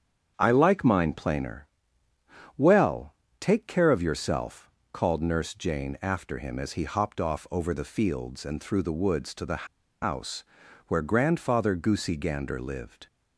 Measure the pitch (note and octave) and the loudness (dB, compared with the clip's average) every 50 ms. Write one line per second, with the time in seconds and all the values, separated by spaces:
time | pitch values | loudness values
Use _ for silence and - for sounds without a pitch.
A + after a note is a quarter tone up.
0 | _ _ _ _ _ _ _ - - A2+ B2 C3+ D#3 F#3 G3+ - - B2+ G#2 F2+ | _ _ _ _ _ _ _ 2 4 6 6 6 6 6 4 4 4 4 6 6
1 | E2+ D#2 - - - F2 D2+ C#2+ C2 A#1+ A1+ C2+ - _ _ _ _ _ _ _ | 4 2 0 -2 -2 -2 -2 -2 -4 -6 -8 -14 -20 _ _ _ _ _ _ _
2 | _ _ _ _ _ _ - - - - _ - C3 D#3+ G#3 G3+ D#3 F#2 C2 A#1+ | _ _ _ _ _ _ -20 -20 -20 -18 _ 4 6 6 8 8 6 4 0 -4
3 | C2+ - _ _ _ _ _ _ - - G#3 B3 _ - - F#3 E3+ D#3+ C3 F2 | -10 -14 _ _ _ _ _ _ 0 0 0 0 _ -4 0 4 4 4 4 4
4 | F2 D#2+ D2 - - - E2 C2 A#1+ A#1+ - - - _ _ _ _ _ - - | 2 0 0 -2 -2 -2 -2 -2 -2 -6 -12 -18 -20 _ _ _ _ _ -4 -2
5 | - F2+ D#2+ D2+ E2 E2+ E2 E2 D#2 - - - - F2+ D#2 C#2+ C#2 C#2 C#2 - | 0 0 2 0 0 0 0 0 -2 -4 -10 -6 -4 -4 -4 -4 -6 -8 -8 -6
6 | - F#2+ F#2+ F2+ - - D2 B1 C2 C2+ B1 C2 C#2 - - F#2 D#2 - - G#2 | -4 -4 -4 -4 -6 -10 -10 -8 -8 -8 -6 -6 -8 -6 -6 -6 -6 -4 -2 -2
7 | G#2 - _ - F2+ D#2+ D2+ D2 - - E2 F2+ D#2+ F2 E2 C#2+ C#2+ - - - | -2 -2 _ -4 -2 -2 -4 -4 -6 -6 -6 -4 -2 -2 -4 -4 -6 -6 -2 -2
8 | A2 F#2+ D2 B1+ B1 B1 C2 - - D2 D2+ D2 - - G#2 G2 F2+ F2 D#2+ D#2+ | 0 0 0 -2 -6 -10 -12 -12 -8 -8 -8 -8 -6 -2 -2 -2 0 -2 -2 -2
9 | G2 G2 E2+ D2 C2+ - - - E2+ C2+ E2 - - - _ _ _ _ _ _ | 0 0 0 -2 -4 -8 -10 -10 -6 -6 -6 -8 -8 -14 _ _ _ _ _ _
10 | B2 G#2 D2 B1 - - - - - _ _ _ - - - - _ _ F#2 E2 | -4 -4 -4 -6 -8 -10 -12 -12 -14 _ _ _ -20 -20 -20 -20 _ _ -2 -2
11 | D2+ D2+ G#2 A#2 C3+ D#3+ E3+ D#3+ - - B2 A#2 G2+ G#2+ F#2+ E2+ D#2+ A2+ G#2 F#2+ | 0 2 2 2 4 4 2 0 0 0 0 2 2 0 0 0 2 0 0 0
12 | - - F2 D2 C#2+ E2+ D2 C#2+ C2+ B1+ C2+ B1+ B1+ C#2 C#2 C2 A#1 - - _ | 0 -4 -4 -2 -2 -4 -2 -4 -4 -6 -6 -6 -6 -6 -6 -8 -8 -12 -18 _
13 | - _ _ _ _ _ _ | -20 _ _ _ _ _ _